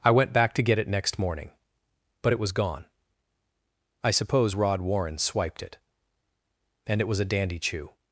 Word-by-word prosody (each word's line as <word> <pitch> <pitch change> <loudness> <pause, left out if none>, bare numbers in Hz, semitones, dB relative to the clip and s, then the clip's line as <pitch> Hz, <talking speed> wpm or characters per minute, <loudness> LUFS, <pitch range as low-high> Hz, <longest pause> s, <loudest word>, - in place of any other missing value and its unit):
I 120 - +7
went 130 +3 +5
back 115 -1 +4
to 135 - +2
get 115 -2 +3
it 110 - -1
next 100 +1 -1
morning, 85 -6 -4 0.7
but 120 - +4
it 120 - +1
was 100 -3 -2
gone. - - -3 1.2
I - - +2
suppose 115 -7 +2
Rod 100 -2 +1
Warren 90 -4 -3
swiped - - -1
it. - - -16 1.1
And 105 +1 0
it - - -3
was 105 -2 -1
a 105 - 0
dandy 95 -3 -1
chew." 80 - -4
105 Hz, 175 wpm, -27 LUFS, 95-115 Hz, 1.2 s, I